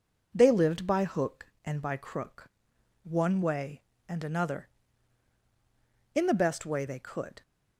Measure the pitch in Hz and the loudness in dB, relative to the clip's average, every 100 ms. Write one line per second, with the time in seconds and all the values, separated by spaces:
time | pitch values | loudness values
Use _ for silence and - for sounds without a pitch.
0 | _ _ _ 185 254 220 160 170 185 190 | _ _ _ 6 6 8 2 2 0 0
1 | 190 165 135 - - _ - 147 139 139 | 0 -2 -4 -6 -20 _ -8 -6 -6 -8
2 | - - 123 - - _ _ _ _ _ | -8 -10 -10 -14 -20 _ _ _ _ _
3 | 170 165 170 190 170 147 139 143 _ _ | -4 0 2 2 0 -2 -8 -14 _ _
4 | - 175 151 165 170 139 - _ _ _ | -8 -6 -4 -2 -2 -4 -10 _ _ _
5 | _ _ _ _ _ _ _ _ _ _ | _ _ _ _ _ _ _ _ _ _
6 | _ 294 359 202 170 160 160 147 139 131 | _ 0 2 2 2 0 -6 -6 -6 -10
7 | - - - - _ _ _ | -10 -10 -10 -14 _ _ _